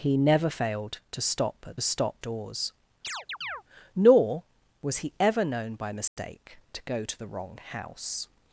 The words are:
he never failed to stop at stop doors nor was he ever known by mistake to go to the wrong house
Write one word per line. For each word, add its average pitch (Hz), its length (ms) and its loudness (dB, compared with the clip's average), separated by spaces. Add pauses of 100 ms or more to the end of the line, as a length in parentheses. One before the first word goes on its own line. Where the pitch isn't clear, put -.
he 139 160 4
never 156 320 6
failed 107 540 -4 (100)
to - 100 -10
stop - 360 0 (100)
at 120 140 -10
stop - 380 -2
doors 110 540 -6 (1200)
nor 180 460 8 (400)
was 139 160 -4
he - 200 -8
ever 220 240 2
known 113 340 -4
by 104 180 -6
mistake - 640 -10 (160)
to - 100 -12
go 117 220 -4
to - 120 -8
the 113 80 -10
wrong 95 320 -10 (120)
house - 580 -10 (240)